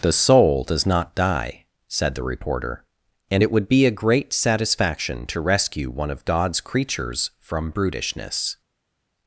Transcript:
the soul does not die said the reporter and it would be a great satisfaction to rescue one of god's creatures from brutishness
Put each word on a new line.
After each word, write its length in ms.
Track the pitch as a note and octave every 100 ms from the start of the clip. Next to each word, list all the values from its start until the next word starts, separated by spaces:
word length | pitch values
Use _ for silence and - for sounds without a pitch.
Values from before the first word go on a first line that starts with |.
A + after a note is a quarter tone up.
the 100 | F2
soul 520 | D#2+ - C3 F2+ C2+
does 240 | C2 D#2+ F#2+
not 260 | F2 E2+
die 520 | - F#2 D2+ A#1 - _ _ _
said 280 | - D2
the 80 | C2
reporter 600 | B1+ B1+ - B1+ B1 B1 _ _ _ _ _
and 140 | G2
it 100 | G#2+
would 160 | A2 G2
be 180 | C3
a 60 | C3
great 420 | G#2 A2 B2 -
satisfaction 960 | - B2 A2 A2 - F#2 D2+ - B1 A#1
to 140 | E2+
rescue 500 | D#2 G2+ - D2+ C2
one 180 | B1+ D2
of 140 | C2+
god's 380 | - E2 F#2 E2
creatures 720 | - B2+ C#3 - B1 A#1+ - _
from 300 | _ E2 D#2+
brutishness 840 | F2+ F#2+ B1+ - - G1+ - - - _ _ _ _ _ _